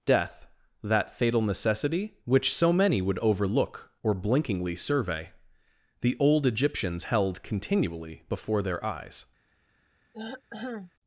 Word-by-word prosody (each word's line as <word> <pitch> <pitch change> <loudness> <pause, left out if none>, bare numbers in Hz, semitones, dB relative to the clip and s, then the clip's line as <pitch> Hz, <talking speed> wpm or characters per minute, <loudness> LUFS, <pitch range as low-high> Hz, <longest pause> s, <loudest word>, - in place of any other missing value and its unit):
Death, - - +1 0.3
that 105 0 +1
fatal 120 -1 +1
necessity 115 - 0
which 130 +2 +4
so 170 0 +6
many 180 - +3
would 95 0 -1
overlook 105 -3 0
or 105 -2 +2
blinkingly 95 - -1
survey, 90 - +1 0.7
the 125 +1 +1
old 145 0 +4
Egyptians 110 -8 0
held 95 -5 0
continually 95 - -3
before 105 -1 -2
their 90 -3 -4
eyes. - - -6
110 Hz, 110 wpm, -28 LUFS, 95-140 Hz, 0.7 s, so